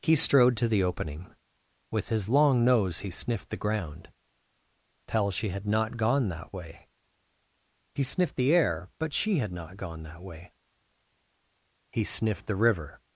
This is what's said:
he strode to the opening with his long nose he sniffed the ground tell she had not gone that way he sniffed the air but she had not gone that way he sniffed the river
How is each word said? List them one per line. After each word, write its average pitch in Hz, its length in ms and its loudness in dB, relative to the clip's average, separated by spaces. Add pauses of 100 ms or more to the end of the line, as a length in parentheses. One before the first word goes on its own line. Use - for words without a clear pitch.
he 160 140 4
strode 123 420 4
to 120 100 2
the 107 160 4
opening 87 520 -4 (560)
with 110 180 -4
his 104 200 0
long 131 340 4
nose 110 360 2
he 98 120 -4
sniffed - 380 -4
the 104 80 -4
ground 90 520 -4 (1000)
tell 104 220 0
she 101 200 -2
had 98 180 -6
not 110 300 0
gone 117 320 0
that 82 240 -8
way 87 340 -10 (1040)
he 139 100 -2
sniffed - 340 0
the 131 160 2
air 95 440 0
but 156 160 -4
she 208 260 0
had 104 120 -2
not 87 260 -8
gone 82 260 -6
that 80 200 -10
way 87 300 -12 (1400)
he 113 120 0
sniffed - 440 0
the 104 80 -2
river 95 460 0 (140)